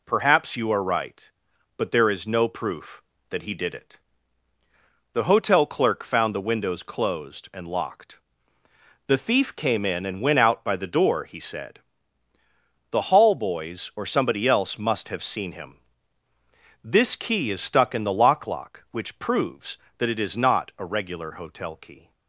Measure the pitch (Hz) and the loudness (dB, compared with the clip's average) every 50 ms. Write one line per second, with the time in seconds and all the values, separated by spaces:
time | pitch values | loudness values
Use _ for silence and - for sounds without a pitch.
0 | _ - 226 214 123 143 151 160 - - - 123 113 110 107 101 95 92 90 80 | _ -2 -2 2 4 4 4 4 4 -2 -6 -4 -2 0 0 0 0 0 -2 -2
1 | 69 65 _ - - _ _ _ _ _ _ _ _ _ _ - 120 - - 120 | -2 -6 _ -20 -20 _ _ _ _ _ _ _ _ _ _ -6 -4 0 2 4
2 | 113 107 101 92 - 110 110 117 117 113 - - 117 107 90 73 - - - - | 4 4 2 -2 -4 -2 0 2 0 0 -2 -6 -6 -6 -6 -6 -10 -18 -20 -20
3 | _ _ _ _ _ _ - 90 85 104 98 85 90 87 - 62 _ _ - _ | _ _ _ _ _ _ -8 -8 -6 -6 -6 -6 -6 -6 -6 -10 _ _ -20 _
4 | _ _ _ _ _ _ _ _ _ _ _ _ _ _ _ _ _ _ _ _ | _ _ _ _ _ _ _ _ _ _ _ _ _ _ _ _ _ _ _ _
5 | _ _ _ 117 113 156 196 220 - - 202 170 147 - - - 135 117 98 - | _ _ _ -2 2 4 4 2 6 4 4 4 4 2 0 2 2 2 2 0
6 | - - - 117 113 110 101 98 95 110 117 113 101 95 90 82 - - - - | -4 0 2 2 2 2 0 -2 -2 -2 -2 0 -2 -4 -4 -6 -8 -12 -4 -2
7 | 117 101 90 80 73 69 69 - - - - 92 87 85 87 90 80 67 - _ | -2 -2 -2 -4 -8 -12 -16 -18 -18 -16 -14 -14 -10 -4 -4 -4 -4 -4 -10 _
8 | - _ - _ _ _ _ _ _ _ _ _ _ _ _ _ _ _ _ _ | -20 _ -20 _ _ _ _ _ _ _ _ _ _ _ _ _ _ _ _ _
9 | _ - 135 131 - - 233 262 269 - - - - 143 117 104 101 98 87 87 | _ 0 0 0 2 0 2 2 2 0 -6 -4 -2 0 0 0 0 -2 -2 -2
10 | 92 98 92 95 113 143 151 135 117 113 113 - _ 113 98 90 98 87 87 156 | -4 -6 -6 -2 0 2 4 6 6 4 4 0 _ -4 -2 -2 -4 -2 0 2
11 | 185 160 95 78 71 - - 80 - - - 78 69 55 - - _ _ _ _ | 2 2 0 -2 -6 -10 -14 -14 -12 -10 -10 -10 -12 -12 -16 -20 _ _ _ _
12 | _ _ _ _ _ _ _ _ _ _ _ _ _ _ _ _ _ _ - 113 | _ _ _ _ _ _ _ _ _ _ _ _ _ _ _ _ _ _ -4 -4
13 | - - 185 196 226 220 190 120 110 98 87 82 80 82 90 92 - - _ - | 0 6 6 8 8 6 4 2 -2 -2 -2 -4 -6 -8 -10 -10 -12 -12 _ -10
14 | 101 - - 143 131 120 110 101 110 127 127 104 95 - - - 107 113 110 - | -8 0 0 2 2 2 0 0 2 2 2 2 2 -2 -6 -4 -2 -2 -2 -2
15 | - - 104 87 - - - 110 98 87 85 82 76 64 - _ _ _ _ _ | -4 -8 -8 -6 -6 -6 -6 -6 -6 -8 -8 -12 -16 -16 -18 _ _ _ _ _
16 | _ _ _ _ _ _ _ _ _ _ _ _ _ _ _ _ - 113 113 214 | _ _ _ _ _ _ _ _ _ _ _ _ _ _ _ _ -10 2 4 4
17 | 247 - - - - - 226 202 143 107 98 - - - - 139 123 - - 113 | 4 4 -2 -4 -4 -4 -2 -2 -2 -2 -4 -4 -6 2 2 2 2 2 -2 -4
18 | 107 101 95 101 117 127 151 - - 113 90 67 - - - - _ _ - - | -2 -2 2 6 6 6 6 2 -4 -8 -8 -8 -10 -16 -20 -20 _ _ -8 -6
19 | 202 - - _ - - 254 226 123 82 65 73 - - - _ _ _ _ _ | -6 -6 -12 _ -4 -2 0 0 -2 -4 -8 -14 -16 -16 -16 _ _ _ _ _
20 | 120 117 117 107 107 92 98 117 123 131 117 90 - - _ - 98 85 98 107 | -4 -2 -2 -2 -4 -4 -2 0 2 2 2 2 -2 -6 _ -12 -10 -4 -4 -6
21 | 98 90 90 82 82 78 76 - 85 78 _ - 92 82 80 _ - - 71 - | -4 -6 -10 -8 -10 -12 -10 -12 -14 -14 _ -10 -10 -10 -10 _ -20 -20 -20 -20
22 | _ _ _ _ _ | _ _ _ _ _